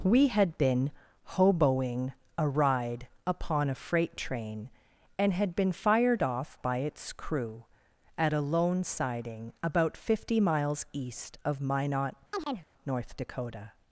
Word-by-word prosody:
We 250 +9 +7
had 200 -8 +3
been 130 -1 +3 0.5
"hoboing" 130 -9 +4 0.2
a 155 -2 +1
ride 130 -4 +1 0.2
upon 155 -5 0
a 135 - -2
freight 165 +5 0
train 110 -1 -6 0.5
and 200 0 +5
had 185 -1 0
been 190 -2 +3
fired 220 +6 +4
off 130 +3 -1
by 125 0 0
its 145 +3 -5
crew 115 -6 -5 0.5
at 160 -2 +2
a 150 - +2
lone 170 +5 +2
siding 115 -6 -4
about 165 0 +1
fifty 225 0 +1
miles 150 -6 +2
east 125 -6 -7
of 145 -1 -1
Minot, 135 0 -1 0.7
North 125 -4 -4
Dakota. 115 -4 -7
145 Hz, 130 wpm, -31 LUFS, 125-175 Hz, 0.7 s, We